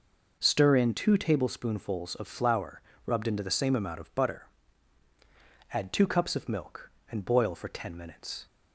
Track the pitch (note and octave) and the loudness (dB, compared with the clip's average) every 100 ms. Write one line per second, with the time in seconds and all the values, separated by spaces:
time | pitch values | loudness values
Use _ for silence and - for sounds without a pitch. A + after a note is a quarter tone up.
0 | _ _ _ _ - - D3 C3+ A#2+ A2 | _ _ _ _ 0 4 6 6 4 2
1 | - G#3 - D3 B2+ - A#2 G#2 - F2+ | 2 2 4 2 2 -2 -4 -4 -4 -6
2 | F2 - G#2 - A#2+ A2+ E2 - _ - | -6 -10 -10 -2 0 2 -2 -14 _ -12
3 | - A#2 A2 G#2 F#2+ - C3+ B2+ F#2+ E2 | -2 -2 0 -2 -2 -2 0 0 -2 -6
4 | - - B2+ - - _ _ _ _ _ | -6 0 0 -2 -16 _ _ _ _ _
5 | _ _ _ _ - _ - A#2 F#2+ - | _ _ _ _ -20 _ -6 -6 -4 0
6 | G3 F3+ F3 - - G#2 E2 - - _ | 2 2 0 -4 -4 -6 -6 -16 -20 _
7 | _ A2 F#2+ B2 G#2+ E2+ G2 - G2+ E2+ | _ -8 2 4 4 -2 -10 -8 -10 -10
8 | E2+ - - - - _ _ | -12 -12 -12 -12 -14 _ _